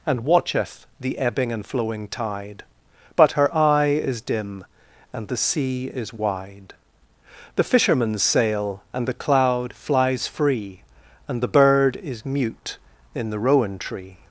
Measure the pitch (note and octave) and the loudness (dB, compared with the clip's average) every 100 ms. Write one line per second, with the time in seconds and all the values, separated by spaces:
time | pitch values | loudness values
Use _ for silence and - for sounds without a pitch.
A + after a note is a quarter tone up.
0 | - B2 B2 F3 - C3 G2 - - _ | -2 -2 2 2 2 -2 -2 -8 -20 _
1 | B2 - B2+ A2 A#2+ A2+ G2+ B2+ A2+ A2 | -6 -2 -2 0 -2 -4 -4 -4 -2 -4
2 | G#2 - A2 G2+ G2+ G2+ - _ _ _ | -8 -6 -6 -6 -10 -14 -20 _ _ _
3 | _ - D#3 - C#3+ D#3+ D#3 D3 D3 D3 | _ 6 6 6 2 4 4 4 2 0
4 | C#3 A#2 - A2+ G2+ G2 - _ _ _ | -2 -6 -4 -4 -4 -8 -14 _ _ _
5 | _ A#2 G#2 B2+ - D#3+ C3 B2+ B2+ C3 | _ -10 -6 -4 -2 -2 -2 -4 -6 -6
6 | A2 A2 G#2+ F#2+ F#2+ G2+ G2 - _ _ | -8 -4 -2 -2 -8 -16 -20 -20 _ _
7 | _ _ _ - - - E3+ B3 - C#3+ | _ _ _ -20 -6 -2 2 2 4 2
8 | A2+ G#2+ - C3+ A2+ G#2 G#2 G2 _ B2+ | 2 0 0 2 2 0 -4 -6 _ -6
9 | A#2+ A#2+ - C3+ C3 B2 B2 - - C3+ | -4 -4 2 4 4 0 -4 -10 -2 2
10 | C3 C3 - - D3 B2+ G2+ F#2+ _ - | 2 -2 -6 -2 0 0 -6 -14 _ -20
11 | - - - B2 A2 C#3+ C#3 C#3 C3+ B2+ | -20 -18 -6 -4 2 6 6 6 2 0
12 | E3 A2+ C3+ C#3 A#2 - - - _ _ | -10 -8 -4 -2 -2 -4 -14 -16 _ _
13 | _ - A2 G#2+ A#2+ C#3 G#2 F#2+ - G#2 | _ -6 -4 -2 2 4 2 -6 -8 -10
14 | F#2 F#2 - | -10 -20 -20